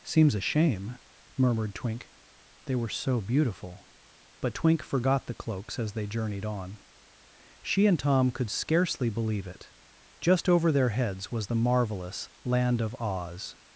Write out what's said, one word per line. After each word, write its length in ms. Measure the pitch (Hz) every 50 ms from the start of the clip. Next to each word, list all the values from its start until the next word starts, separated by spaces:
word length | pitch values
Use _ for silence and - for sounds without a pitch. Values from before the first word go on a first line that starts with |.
| _
"Seems 320 | - - 160 156 147 107
a 60 | 101
shame," 560 | - - - 151 165 165 110 92 98 113 120 - - - - - - - -
murmured 360 | - 131 127 117 113 110 104 98
Twink, 360 | - - 113 110 120 - - - - - - - _ _ _ - - -
"they 100 | - 127
were 140 | 123 117 107
so 320 | - - - 135 127 117
beautiful." 680 | 98 98 120 143 156 120 95 - - 90 92 - - - - _ _ _ _ _ - - _ _
But 160 | - 123 -
Twink 280 | - - 160 165 151
forgot 440 | - - - 127 117 131 135 135 -
the 80 | - 117
Cloaks 440 | - - 120 101 95 101 - - -
as 140 | 113 104
they 140 | 98 110 104
journeyed 380 | 98 101 113 110 107 104 98 98
on. 340 | 107 107 101 92 92 107 - - - _ - - _ - - - - - - - - - -
She 260 | - - - 196 202
and 120 | 214 180 -
Tom 320 | - 143 139 131 127 127
could 180 | - - 123 104
scarcely 600 | - - - - 156 170 180 - - - 123 117
believe 380 | 104 113 113 110 107 101 92
it 220 | 95 87 - - - - - - - - - - - - -
just 280 | - 170 185 175 - -
over 220 | 180 175 160 165
their 180 | 143 139 131 120
heads 420 | 101 123 127 104 95 95 95 -
was 160 | 120 113 104
the 100 | - 120
marvelous 760 | 113 117 123 123 127 120 107 107 92 90 90 - - - - - - _
Land 360 | 123 123 123 123 123 123 110
of 140 | 113 107 117 -
Oz. 580 | 117 107 95 92 87 82 87 87 - - - - - - -